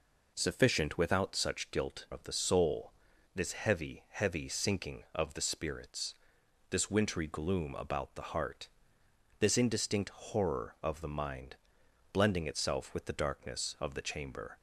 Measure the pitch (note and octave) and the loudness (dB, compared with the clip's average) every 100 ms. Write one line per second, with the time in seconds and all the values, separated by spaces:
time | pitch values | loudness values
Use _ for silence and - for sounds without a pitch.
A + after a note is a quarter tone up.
0 | _ _ _ - F2+ - B2+ - D2+ - | _ _ _ -2 -2 4 4 6 0 2
1 | E2+ F#2+ G2 - - - - - C2+ - | 2 2 0 -2 -4 -4 -4 -2 -2 -6
2 | - - - - - F#2 E2 A1+ - _ | -12 -12 -8 -4 4 6 6 2 -6 _
3 | _ _ _ F2+ E2+ - A2+ F2+ C#2+ - | _ _ _ -6 -6 -2 0 0 -2 -10
4 | _ - G2+ E2 C2 - - F#2+ D2+ B1 | _ -2 0 0 -6 -2 0 0 -2 -10
5 | - - D#2 - - - D#2 B1+ - - | -8 -2 -2 -2 -4 -2 -4 -6 -10 -8
6 | - - _ _ _ _ _ F#2+ - G2+ | -8 -8 _ _ _ _ _ 0 4 2
7 | G#2+ F#2 D#2 - D#2 F#2+ D2 C2 - C#2+ | 2 0 -4 -2 0 0 0 -6 -4 -4
8 | C2 - - E2 C2+ - - _ _ _ | -4 -8 -4 -2 -2 -6 -16 _ _ _
9 | _ _ _ _ G#2 - B2 A2 - G#2 | _ _ _ _ 4 6 4 2 2 0
10 | F#2+ - - A2 F2+ C2 G#1+ - D#2 D#2 | 0 -8 -2 2 2 0 -4 -2 -2 -2
11 | D2+ D2 C#2+ C2 C2 - _ _ - _ | -4 -4 -4 -6 -12 -18 _ _ -20 _
12 | _ F#2+ G#2 F2 D#2 - - C2+ - E2+ | _ 6 6 6 -2 -2 0 0 -2 -6
13 | - - C#2+ C#2 - B1 - - D2+ C2+ | -6 0 0 0 -8 -6 -6 -4 -6 -4
14 | - D#2 C#2 B1 G#1+ - | -6 -6 -8 -8 -10 -12